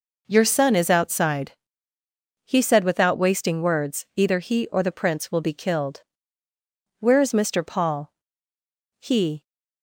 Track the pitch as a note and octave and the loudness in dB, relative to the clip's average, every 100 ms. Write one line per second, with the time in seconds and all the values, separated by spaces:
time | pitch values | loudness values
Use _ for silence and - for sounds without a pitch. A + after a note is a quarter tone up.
0 | _ _ - G#3 A3 - C4+ G3 E3+ F3 | _ _ 2 2 4 2 2 2 2 0
1 | E3+ - D#3+ C#3+ C#3 _ _ _ _ _ | 0 -2 -2 -2 -8 _ _ _ _ _
2 | _ _ _ _ _ B3+ B3 A3 F3+ F3+ | _ _ _ _ _ 0 4 2 2 0
3 | F3+ - F#3 F#3+ - E3 F3 D#3+ D3 - | 0 2 0 0 -2 -2 -2 -2 -4 -8
4 | - - G3 F#3 - A#3 - F#3+ F#3 - | -8 -2 0 0 -2 -4 -2 -2 -4 -2
5 | F#3 D#3 - E3+ D#3+ D3+ G3 E3 C#3 D3 | -2 -2 -4 -4 -4 -6 -4 -2 -4 -8
6 | _ _ _ _ _ _ _ _ _ _ | _ _ _ _ _ _ _ _ _ _
7 | A3 C4+ C4+ G#3+ G#3+ F3+ E3 G3 E3+ D3 | 2 4 4 0 0 -4 -4 -2 -2 -2
8 | D3 _ _ _ _ _ _ _ _ _ | -8 _ _ _ _ _ _ _ _ _
9 | - A#3+ E3 D3+ _ _ _ _ | -4 -2 0 -4 _ _ _ _